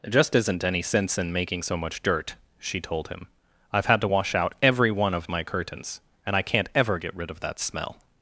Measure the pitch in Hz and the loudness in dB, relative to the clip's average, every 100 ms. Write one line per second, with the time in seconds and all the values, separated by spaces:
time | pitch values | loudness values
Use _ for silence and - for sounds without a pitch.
0 | - 120 151 127 107 87 92 90 - 107 | 4 4 6 4 2 0 0 -2 0 0
1 | 98 - 87 87 90 87 - 87 82 - | 2 -2 -2 -2 -2 -4 -4 -4 -4 -2
2 | 101 82 - - _ _ - 95 - 80 | 0 0 -2 -16 _ _ -8 -8 -4 -6
3 | 78 - - _ _ _ _ 101 98 110 | -6 -12 -14 _ _ _ _ 0 4 4
4 | 104 98 95 95 87 - 135 123 117 101 | 4 2 2 0 0 4 4 6 2 4
5 | 101 87 82 87 85 92 85 62 - - | 2 0 -2 -6 -4 -4 -4 -10 -12 -14
6 | _ _ - 98 - 113 95 143 113 87 | _ _ -2 -2 2 0 2 0 2 0
7 | 85 87 85 82 78 - - - - - | -4 -8 -10 -6 -8 -6 -6 -6 -8 -10
8 | _ _ | _ _